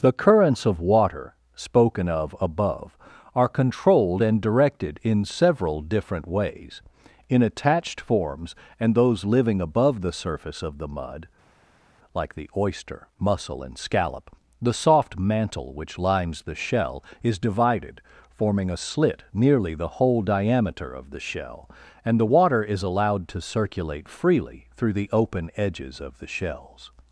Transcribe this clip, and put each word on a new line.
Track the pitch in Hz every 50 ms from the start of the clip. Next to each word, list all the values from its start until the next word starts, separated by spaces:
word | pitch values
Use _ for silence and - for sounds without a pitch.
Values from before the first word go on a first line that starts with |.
The | - 131 -
currents | - - 196 214 214 196 156 123 - -
of | 120 92 80
water | 85 92 107 113 104 90 - 71 64 62 _ _ _ _ _
spoken | - - - - 123 117 113 _ 101 90 87
of | 82 80 78 76 - -
above | 95 87 78 80 104 95 69 - - - _ _ - - - - - - _
are | 123 123
controlled | 123 - - 131 127 - - - 190 196 147 104 87 90 95
and | 113 110 110 107
directed | 95 110 107 127 147 139 - _ - 76 73 - -
in | 113 110 104 101
several | - - - 170 175 165 123 92 80 78 76
different | 76 80 107 104 - - 101 82 -
ways. | - 82 101 101 80 - - 90 - - - _ - _ _ _ - _ _ _
In | _ 127 123 120
attached | 107 _ - - 147 156 170 - - - -
forms, | - - 120 104 85 76 69 78 85 85 - - - - - _
and | 113 113 110
those | 117 123 127 117 92 101
living | 101 113 131 123 113 104 95
above | 87 78 - 117 131 143 135 104
the | 92 87 -
surface | - - 92 78 73 - 80 76 - 92
of | 78 73
the | 71 78
mud, | 73 71 69 65 64 67 76 - - _ _ _ _ _ _ _ _ _ _ _ _ _ _ _ _
like | _ 90 78 - -
the | - - - -
oyster, | 98 101 98 90 - - - - - - _ _ _
mussel | 90 104 101 - - - 76 65
and | 67 67 65 -
scallop, | - - - 101 87 76 67 67 _ - - _ _ _ _ _
the | 117 120 113
soft | - - 160 156 151 131 - - -
mantle | 95 101 107 110 110 104 - 82 64 67
which | 67 73 80 - - -
lines | 90 92 95 95 87 85 78 -
the | - - 78
shell | - - - 131 117 87 64 65 67 _ - - _
is | - 120 110 92
divided, | - 113 95 113 120 120 120 98 - - - - _ _ - - _ _ _
forming | - 110 107 101 101 95 92
a | 87
slit | - - - - 151 160 127 - - - _
nearly | - 98 120 139 147 127 98 85 80
the | 78 85 80 -
whole | - 127 127 123 117
diameter | 98 98 101 98 98 110 123 127 110 87 71 - - 64
of | 64 65 65 69
the | 78 71
shell, | - - - 87 69 60 58 - - _ - - - - _ _ _
and | - 117 110
the | 113
water | 107 127 165 185 175 131 110 107
is | 104 104 92
allowed | 101 92 90 98 104 104 104 98 87
to | - - 95
circulate | - - - 113 107 95 - 98 85 78 73 76 78
freely | - - - - 180 180 131 78 - - - - _ _
through | - 123 110 95
the | 101 101 -
open | - 110 113 - - 92 82 85 _
edges | - 104 98 82 - 67 65 65 -
of | 71 67 -
the | _ -
shells. | - - - 92 85 - - - - - - - - _ - _ _